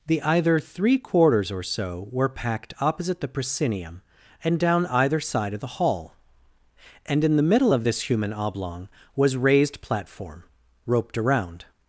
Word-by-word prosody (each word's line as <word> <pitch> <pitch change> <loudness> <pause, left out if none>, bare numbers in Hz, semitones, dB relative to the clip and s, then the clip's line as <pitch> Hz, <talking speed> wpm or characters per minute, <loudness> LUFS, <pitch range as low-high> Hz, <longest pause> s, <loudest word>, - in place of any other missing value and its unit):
The 160 -1 +1
either 165 +1 +3
three 215 - +1
quarters 155 - +3
or 95 -2 -6
so 90 0 -5
were 130 +1 +1
packed 115 -3 -6
opposite 175 +5 -2
the 140 - -3
proscenium 110 - -4 0.4
and 165 0 +1
down 175 +1 +3
either 135 +4 +2
side 110 -9 -3
of 105 - -6
the - - -8
hall. - - -2 0.9
And 145 +2 0
in 155 -1 +4
the 145 - +4
middle 225 - +5
of 120 -3 +1
this 120 +3 -1
human 110 -4 -1
oblong 95 -3 -7 0.3
was 140 -1 +2
raised 140 +2 +3
platform, - - -8 0.4
roped 115 -1 -1
around. 110 -8 -1
130 Hz, 155 wpm, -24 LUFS, 105-155 Hz, 0.9 s, middle